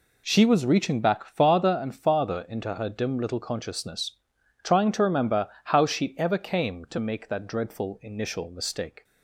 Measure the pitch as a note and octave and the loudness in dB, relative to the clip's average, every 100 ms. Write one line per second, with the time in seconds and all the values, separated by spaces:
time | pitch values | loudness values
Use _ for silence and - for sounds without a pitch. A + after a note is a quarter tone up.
0 | _ _ - - A3+ G#3+ B2 D3+ - B2+ | _ _ 0 6 6 6 4 2 2 2
1 | A2 G#2 - - D3 F3+ F#3 F3+ C3+ - | 2 0 -6 2 4 4 2 0 -6 -2
2 | D#3+ D#3 A#2+ G#2 F2+ A2+ G#2+ F#2+ A2 G#2+ | 0 2 0 -4 -6 -8 -6 -6 -6 -2
3 | B2 C3 A#2+ A#2+ - A#2 G#2+ - F2+ E2 | -2 -2 -4 -4 -4 -6 -6 -8 -10 -8
4 | - _ _ _ _ _ - F3+ G#3+ G#3+ | -10 _ _ _ _ _ 2 2 4 2
5 | G3+ D#3+ A#2+ G#2+ G2 - - D3 D3+ - | 2 2 2 0 -2 -10 2 2 2 0
6 | C3+ - E3+ F#3+ - F#3 B2 F2+ E2+ B2 | -4 -2 -2 -2 -2 -2 -2 -6 -8 -4
7 | A2 A2 - G2+ G2+ A2+ A2+ - G2 G2+ | -4 -4 -6 -8 -4 -4 -4 -6 -8 -8
8 | A2 G#2 A2 - E2+ F2 - - E2+ - | -12 -6 -6 -6 -8 -8 -8 -6 -8 -10
9 | _ _ | _ _